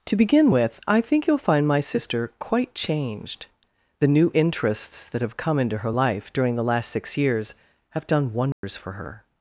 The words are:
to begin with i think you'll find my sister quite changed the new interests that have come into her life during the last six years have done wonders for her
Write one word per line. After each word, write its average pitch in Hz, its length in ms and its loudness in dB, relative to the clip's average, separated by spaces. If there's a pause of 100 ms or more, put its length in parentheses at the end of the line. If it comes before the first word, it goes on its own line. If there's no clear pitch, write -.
to - 80 0
begin 240 360 6
with 120 380 2
i 214 140 2
think 302 260 0
you'll 302 100 2
find 151 300 2
my 143 140 2
sister - 580 -4
quite 247 340 -2
changed - 720 -6 (520)
the 143 80 4
new 156 260 4
interests 156 720 -2
that 120 160 -4
have 110 160 -4
come 151 220 0
into 107 200 -2
her 110 120 -4
life 113 420 -2
during 123 240 0
the 117 80 -2
last 117 280 -2
six - 260 -6
years 123 380 -2 (340)
have - 180 -8
done 143 260 0
wonders 123 440 -4
for 95 160 -10
her 98 300 -12 (180)